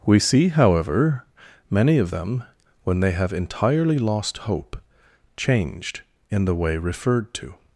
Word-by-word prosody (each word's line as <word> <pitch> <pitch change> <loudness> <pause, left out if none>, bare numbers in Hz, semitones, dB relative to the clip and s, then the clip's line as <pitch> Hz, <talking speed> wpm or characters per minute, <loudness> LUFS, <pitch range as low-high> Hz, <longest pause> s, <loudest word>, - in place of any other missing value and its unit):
We 105 -1 +6
see, 135 - +5
however, 135 - +3 0.4
many 135 +10 +4
of 90 -8 -1
them, 120 +8 -5 0.4
when 90 0 -1
they 95 -1 +2
have 95 +1 -2
entirely 150 - 0
lost 105 -4 -2
hope, - - -6 0.6
changed 110 - -2 0.3
in 100 -2 0
the 90 -2 0
way 80 -2 -1
referred 110 +8 -2
to. - - -10
105 Hz, 140 wpm, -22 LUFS, 90-130 Hz, 0.6 s, We